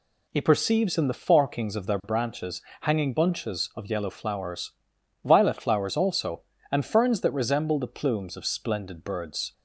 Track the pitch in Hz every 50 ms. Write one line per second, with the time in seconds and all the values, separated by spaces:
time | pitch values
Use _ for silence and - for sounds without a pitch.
0 | _ _ _ _ _ _ - 151 - - 151 - - - 226 220 226 185 - 170
1 | 151 131 123 - - - 175 151 143 - - 123 113 107 98 104 92 101 104 98
2 | - - 110 117 120 117 113 - - 90 85 - _ - - - - 151 156 156
3 | 147 139 117 151 165 185 170 - - 113 95 87 - - _ - 104 98 110 107
4 | 101 95 - - - 110 104 98 92 90 87 - - - _ _ _ _ _ _
5 | _ _ _ _ - 123 151 196 214 151 113 - - 127 110 104 98 98 - 143
6 | 180 196 - - - 90 85 - _ _ _ _ _ - - 143 135 - - 220
7 | 240 254 240 180 - 156 123 139 123 113 139 147 156 156 156 143 135 117 _ -
8 | - 139 117 101 95 90 - 95 - - - - _ 120 107 104 101 92 90 82
9 | - 104 98 90 85 78 - - - - _ _